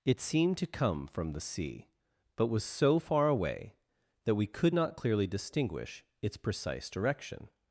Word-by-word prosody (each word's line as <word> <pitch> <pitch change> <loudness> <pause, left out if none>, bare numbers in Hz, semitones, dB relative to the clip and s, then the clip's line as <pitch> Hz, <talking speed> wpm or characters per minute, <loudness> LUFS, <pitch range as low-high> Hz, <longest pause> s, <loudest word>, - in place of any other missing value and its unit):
It 130 -2 +3
seemed 170 +3 +3
to 180 - -1
come 75 - -1
from 80 +2 -5
the 75 - -8
sea, - - -5 0.5
but 115 - +3
was 110 -2 0
so 145 +2 +5
far 155 -2 +3
away 140 -4 -1 0.5
that 110 - +3
we 105 0 +2
could 170 - +2
not 165 -1 +1
clearly 110 -7 +2
distinguish 100 - -4 0.2
its - - -3
precise - - -4
direction. - - -3
125 Hz, 165 wpm, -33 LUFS, 100-160 Hz, 0.5 s, so